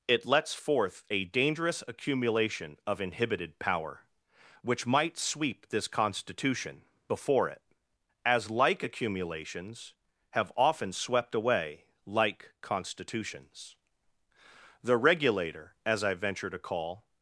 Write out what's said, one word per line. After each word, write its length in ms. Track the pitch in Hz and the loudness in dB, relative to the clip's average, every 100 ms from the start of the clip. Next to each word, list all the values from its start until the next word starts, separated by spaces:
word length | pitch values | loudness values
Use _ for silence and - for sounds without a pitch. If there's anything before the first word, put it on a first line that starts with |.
| - | 4
It 180 | 117 | 2
lets 280 | - 143 - | 6 2 2
forth 500 | - - 139 98 - _ | -6 0 2 2 -2 _
a 140 | 101 | -4
dangerous 580 | 92 127 143 156 165 165 - | 0 0 0 2 -2 -2 -10
accumulation 920 | 117 - 135 120 110 110 - 80 73 - | -8 -4 0 2 2 0 -2 -10 -8 -4
of 140 | 101 | -2
inhibited 580 | 95 85 113 98 80 _ | -4 -2 -2 0 -6 _
power, 440 | - 87 80 69 _ _ _ _ - - | -2 -2 -2 -12 _ _ _ _ -20 -10
which 260 | 117 120 120 | -4 -2 2
might 320 | 135 160 - | 2 2 -4
sweep 500 | - 147 151 98 _ | -6 -2 -4 -4 _
this 180 | 107 - | -4 -2
Constitution 960 | - 107 95 - - 135 123 - 69 _ _ _ | 0 0 0 -10 -2 -2 -2 -6 -12 _ _ _
before 400 | 107 - 131 85 | -4 2 2 2
it, 120 | 67 _ _ _ _ _ _ | -4 _ _ _ _ _ _
as 260 | 120 123 107 | 2 2 2
like 320 | 113 143 190 | 2 4 2
accumulations 1120 | 123 - 117 95 87 80 78 90 92 113 - _ _ _ _ | -4 -4 -2 -2 -4 -6 -8 -10 -10 -14 -18 _ _ _ _
have 200 | 117 101 - | -2 -2 4
often 360 | 139 156 98 | 2 2 -6
swept 420 | 87 - 120 - | -4 0 0 2
away 500 | 117 117 107 78 73 _ _ | -2 2 2 0 -8 _ _
like 480 | - 107 107 - - _ | -4 0 0 -2 -20 _
Constitutions. 1160 | - 98 87 - 90 113 104 69 65 - - - _ _ _ _ _ _ - - - _ | -4 -4 -4 -12 -8 -6 -6 -12 -18 -20 -20 -20 _ _ _ _ _ _ -20 -20 -20 _
The 140 | 113 120 | 2 6
regulator, 760 | 139 175 139 101 82 78 78 _ | 6 6 4 4 0 -6 -16 _
as 180 | 110 110 | 0 2
I 120 | 101 | 2
venture 360 | 90 101 92 110 | 0 -2 -2 -6
to 80 | 113 | -8
call 460 | - 90 82 98 _ _ | -6 -4 -4 -10 _ _